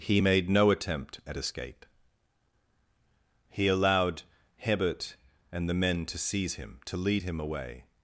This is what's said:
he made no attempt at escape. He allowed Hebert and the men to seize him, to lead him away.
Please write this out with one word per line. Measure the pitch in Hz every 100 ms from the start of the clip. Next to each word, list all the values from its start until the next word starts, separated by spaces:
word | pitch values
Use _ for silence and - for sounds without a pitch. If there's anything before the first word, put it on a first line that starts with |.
he | -
made | 101 95 95 90
no | 98 104
attempt | 98 - 76 65 -
at | -
escape. | 69 - - 64 - - _ _ _ _ _ _ _ _ _ _ _ _ _ _ _ _
He | -
allowed | 98 92 95 95 90 82 - _ _ _
Hebert | 110 101 92 76 - - _ _ _
and | 87 87
the |
men | 90 92 87
to | 82 85
seize | - 101 90
him, | - 55 60
to | - 90
lead | 95 104
him | 90 80
away. | 76 76 64 62 - _